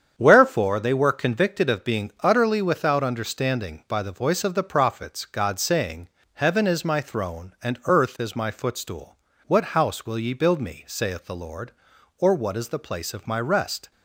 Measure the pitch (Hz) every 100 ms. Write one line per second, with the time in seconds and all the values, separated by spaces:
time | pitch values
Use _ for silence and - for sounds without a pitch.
0 | _ _ 123 175 165 - 98 104 117 135
1 | 143 - 127 110 196 - 160 110 - 110
2 | 104 _ 175 226 226 214 185 151 160 143
3 | 135 117 113 - 131 127 92 78 _ 107
4 | 98 92 131 180 196 180 190 151 127 -
5 | 82 - - - 101 95 - 170 95 82
6 | 87 _ _ - 147 196 202 170 160 151
7 | - 117 92 82 92 _ 120 123 - 175
8 | 131 - 113 120 110 - 127 - - 85
9 | - _ _ _ _ 185 - 165 135 -
10 | - 113 117 127 165 170 101 76 - -
11 | 104 87 - 90 82 80 117 _ _ _
12 | _ _ 180 180 107 101 117 151 - 90
13 | 82 104 - 113 123 196 - - - _